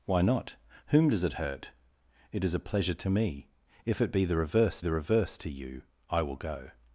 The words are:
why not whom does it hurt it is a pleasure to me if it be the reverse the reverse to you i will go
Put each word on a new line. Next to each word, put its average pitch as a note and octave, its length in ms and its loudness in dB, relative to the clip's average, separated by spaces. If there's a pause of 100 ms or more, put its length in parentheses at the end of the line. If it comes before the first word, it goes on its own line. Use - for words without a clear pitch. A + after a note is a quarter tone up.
why F#2 160 4
not A2 340 2 (320)
whom D#3 220 6
does G2 140 2
it E2+ 100 0
hurt C#2 380 -6 (600)
it F#2+ 120 -2
is F2 100 0
a E2+ 60 -2
pleasure F2+ 340 -2
to - 160 -4
me F#2+ 400 -2 (360)
if A2+ 160 -2
it A2+ 100 0
be F#2+ 140 2
the E2+ 120 0
reverse F2+ 440 2
the E2+ 120 0
reverse F#2 460 0
to - 120 -8
you C2 320 -10 (280)
i E2+ 120 2
will C#2 140 -4
go C2+ 340 -10 (240)